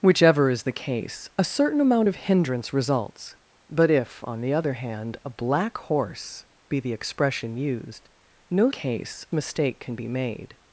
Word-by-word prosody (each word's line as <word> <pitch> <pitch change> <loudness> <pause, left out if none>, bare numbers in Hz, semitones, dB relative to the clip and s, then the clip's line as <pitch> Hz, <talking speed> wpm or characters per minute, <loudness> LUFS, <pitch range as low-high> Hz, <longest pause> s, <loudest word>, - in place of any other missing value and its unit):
Whichever 165 -7 +8
is 125 -3 -1
the 130 - -1
case, 125 -3 -6
a 190 - +5
certain 290 - +2
amount 240 -6 +5
of 190 - +2
hindrance 160 - +1
results. 135 -5 -2 0.3
But 165 +1 +5
if, 135 -6 +1
on 115 -2 -7
the 130 +4 -1
other 155 -2 +1
hand, 115 -2 -7
"a - - -6
black 140 - -1
horse" 145 -8 -4 0.2
be 140 - 0
the 125 -3 -4
expression 115 -1 -2
used, 125 -5 -5 0.4
no 210 +9 +4
case 135 - -5
mistake 150 -3 -1
can 120 - -7
be 120 0 -8
made. 125 -2 -5
135 Hz, 160 wpm, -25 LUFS, 120-165 Hz, 0.4 s, Whichever